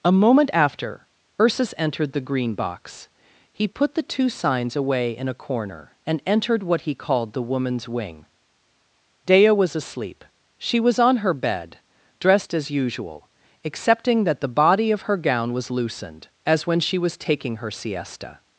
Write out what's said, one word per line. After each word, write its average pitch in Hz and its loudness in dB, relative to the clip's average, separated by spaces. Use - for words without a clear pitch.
A 180 4
moment 240 6
after, 143 0
Ursus 240 2
entered 151 -2
the 131 -4
Green 127 -2
Box. - -10
He 214 -2
put - -2
the 330 -2
two 254 -2
signs 123 -2
away 127 -2
in 131 -6
a 127 -6
corner, 101 -8
and 160 -4
entered 214 0
what 170 0
he 143 -4
called 117 -2
the 131 -4
woman's 127 -4
wing. 95 -8
Dea 196 8
was 196 2
asleep. 123 -8
She - -2
was 233 4
on 247 4
her 196 0
bed, 98 -4
dressed 190 4
as 151 -2
usual, 117 -4
excepting 226 0
that 160 0
the 135 -2
body 170 4
of 208 0
her 202 0
gown 123 0
was 123 -4
loosened, 113 -6
as 160 2
when 170 0
she - -2
was 175 -4
taking 135 -2
her 110 -8
siesta. 87 -10